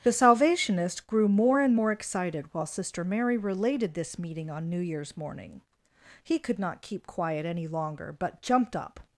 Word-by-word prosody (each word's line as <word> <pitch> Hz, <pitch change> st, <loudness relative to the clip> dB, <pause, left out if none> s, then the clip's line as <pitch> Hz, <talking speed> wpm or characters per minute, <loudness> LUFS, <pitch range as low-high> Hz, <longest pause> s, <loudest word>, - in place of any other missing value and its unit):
The 240 Hz, -, +6 dB
Salvationist 235 Hz, -, +5 dB
grew 220 Hz, -1 st, +3 dB
more 235 Hz, +7 st, +5 dB
and 260 Hz, -4 st, +5 dB
more 220 Hz, -1 st, +3 dB
excited 180 Hz, -8 st, -4 dB
while 160 Hz, -2 st, -3 dB
Sister 175 Hz, +1 st, -5 dB
Mary 235 Hz, +6 st, +1 dB
related 210 Hz, -, -1 dB
this 170 Hz, -2 st, -6 dB
meeting 165 Hz, -3 st, -8 dB
on 155 Hz, +2 st, -7 dB
New 175 Hz, +1 st, -3 dB
Year's 155 Hz, -4 st, -6 dB
morning. 150 Hz, -2 st, -11 dB, 0.6 s
He 330 Hz, -1 st, 0 dB
could 240 Hz, -6 st, -3 dB
not 180 Hz, -3 st, -4 dB
keep 195 Hz, -3 st, -10 dB
quiet 165 Hz, -3 st, -4 dB
any 170 Hz, -1 st, -4 dB
longer, 155 Hz, -2 st, -6 dB
but 175 Hz, 0 st, -5 dB
jumped 250 Hz, -2 st, +2 dB
up. -, -, -10 dB
185 Hz, 175 wpm, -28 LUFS, 165-235 Hz, 0.6 s, The